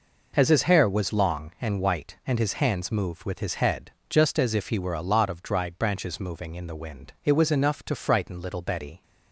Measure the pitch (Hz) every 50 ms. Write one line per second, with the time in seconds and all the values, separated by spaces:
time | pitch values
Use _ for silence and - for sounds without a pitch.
0 | _ _ _ _ _ _ - - 135 131 156 143 - - 180 165 127 101 95 104
1 | 101 - 110 104 98 90 80 73 80 80 _ _ - 110 101 98 92 98 90 78
2 | - - - _ _ - 127 107 117 101 - - 147 127 101 90 90 - 113 104
3 | 98 87 82 - - 95 92 - 107 92 - - 127 110 80 67 69 - _ _
4 | _ _ - 156 156 - - - 135 113 107 104 - - 120 98 90 90 87 78
5 | 85 92 101 113 107 92 87 80 - - 104 92 90 87 87 _ 117 104 98 92
6 | - 92 - - 98 90 85 - 85 80 82 87 87 82 80 78 82 80 73 65
7 | 71 - - _ _ 147 143 147 160 151 156 135 139 143 147 - - - 147 -
8 | - - 123 104 90 - 92 90 87 90 - 90 87 - 92 85 73 71 82 -
9 | _ _ _ _ _ _